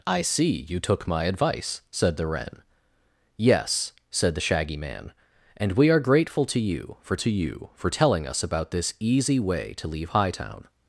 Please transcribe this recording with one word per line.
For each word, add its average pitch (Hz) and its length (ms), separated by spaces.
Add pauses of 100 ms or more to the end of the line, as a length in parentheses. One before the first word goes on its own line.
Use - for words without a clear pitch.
"I 92 140
see 95 460
you 87 120
took - 280
my 82 180
advice," - 560 (100)
said 85 260
the 80 100
wren. 78 360 (760)
"Yes," - 560 (160)
said 85 260
the 80 60
Shaggy 78 360
Man, 71 360 (440)
"and 101 160
we 139 160
are 160 100
grateful 143 460
to - 140
you 87 420
for - 140
to 117 140
you 85 440
for - 140
telling 92 380
us - 160
about 80 280
this 87 280
easy 131 400
way 85 360
to - 120
leave 78 240
Hightown." 90 560 (220)